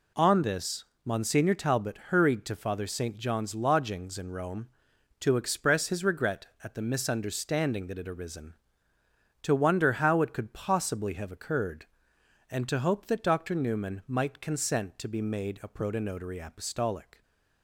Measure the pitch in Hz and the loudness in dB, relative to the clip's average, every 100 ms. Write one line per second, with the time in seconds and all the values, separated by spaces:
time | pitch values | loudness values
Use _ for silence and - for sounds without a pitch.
0 | _ - 165 196 127 92 - - - _ | _ 4 6 6 4 -2 -4 -8 -10 _
1 | 120 113 110 147 170 196 151 123 101 - | -2 -2 2 4 4 2 2 2 0 -8
2 | - 180 160 117 - 104 110 104 101 - | 0 4 4 4 -4 -4 -2 -2 -4 -2
3 | 120 104 120 113 107 110 127 156 120 92 | -4 -2 -2 -2 -2 -2 2 2 0 -6
4 | 92 95 90 92 90 98 113 _ _ _ | -8 -10 -8 -8 -6 -8 -10 _ _ _
5 | _ _ 143 123 117 - 147 156 - 180 | _ _ 2 2 2 0 2 2 2 0
6 | 190 160 113 92 - _ 110 - 110 131 | 0 2 -2 -2 -12 _ -12 -4 -2 -2
7 | 131 113 104 - - 156 151 110 90 92 | 0 -2 -2 -6 -2 0 0 -2 -4 -8
8 | 90 87 87 80 78 - _ _ _ _ | -8 -8 -8 -10 -14 -20 _ _ _ _
9 | _ _ _ _ - 139 147 180 151 123 | _ _ _ _ 2 4 6 6 4 4
10 | 156 165 151 - 110 - - 190 - 113 | 4 4 2 -2 -8 -8 0 0 2 -2
11 | 104 92 98 92 - 151 95 78 - _ | -2 -4 -8 -10 -2 0 0 -6 -18 _
12 | _ _ _ _ _ 127 123 135 151 202 | _ _ _ _ _ -4 -2 0 0 0
13 | - 226 185 160 - 170 127 107 98 95 | -2 0 2 0 0 -2 0 0 -2 -6
14 | - 127 139 - - 151 - 127 98 - | -4 -2 -2 -4 -6 -4 0 -2 -2 -8
15 | 113 110 107 107 98 101 104 - 104 110 | -6 -2 -2 -2 -2 -6 -12 -6 -2 -2
16 | 104 92 90 92 80 - - - 117 92 | -4 -6 -8 -8 -10 -10 -10 -2 -2 -2
17 | - - _ _ _ _ | -8 -20 _ _ _ _